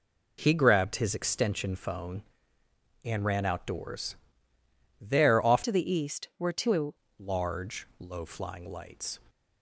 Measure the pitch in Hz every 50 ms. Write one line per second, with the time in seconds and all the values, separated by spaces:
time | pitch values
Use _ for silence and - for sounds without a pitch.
0 | _ _ _ _ _ _ _ - - 151 165 165 139 123 107 98 95 101 - -
1 | 120 101 107 101 - - - - 117 104 101 - - 98 92 - - - 90 90
2 | 87 90 92 104 - _ _ _ _ _ _ _ _ _ _ _ _ _ _ _
3 | - 120 113 104 101 104 98 101 98 95 90 90 - - 92 - - - - -
4 | - - - - _ _ _ _ _ _ _ _ _ _ _ _ _ _ _ _
5 | 104 101 135 143 156 131 113 113 - 117 120 - - 247 196 185 - - 185 165
6 | 147 147 - - - - _ _ 175 175 170 - - 240 208 165 147 147 - _
7 | _ _ _ - 98 98 95 92 90 87 85 90 92 98 - - - - _ _
8 | - 87 90 87 85 - - - 95 90 92 90 87 87 90 85 85 - - _
9 | - - - - _ - _ _ _ _ _ _